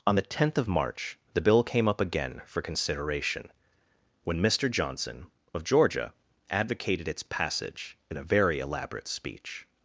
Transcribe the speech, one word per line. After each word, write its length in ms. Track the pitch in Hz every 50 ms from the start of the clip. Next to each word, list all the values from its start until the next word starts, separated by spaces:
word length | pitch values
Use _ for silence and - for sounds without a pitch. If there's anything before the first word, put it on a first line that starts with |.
| _
On 80 | 101 101
the 80 | 95
tenth 360 | 92 _ - - 151 151 151
of 120 | 151 120 104
March 500 | 90 78 67 60 - - - - - _ _ _ _
the 80 | -
bill 240 | 78 104 107 117 117
came 240 | - - 120 110
up 140 | 107 104 -
again 400 | 101 85 - 80 69 65 64 64 -
for 160 | - - 85
consideration, 840 | 76 - 80 - - - 73 71 73 76 73 71 69 - - 95 - - _ _ _ _ _ _ _ _ _ _ _ _ _ _ _
when 160 | 87 82 82
Mister 260 | 95 110 - - -
Johnson, 600 | 131 117 - 80 69 65 - - 62 60 62 87 - _ _ _ _ -
of 100 | 82 82
Georgia, 480 | - 127 147 151 107 - 62 60 - _ _ _ _ _ _ _ -
advocated 580 | - 98 110 - 120 - - - 92 85 82
its 160 | 80 76 - -
passage 720 | _ - - 85 76 - - 55 - - - - - - _ _ _
in 60 | -
a 60 | - -
very 360 | 82 101 104 101 90 78 67
elaborate 480 | 65 69 73 67 65 - 57 53 -
speech. 580 | - - - - 65 50 - - - - - - _ _ _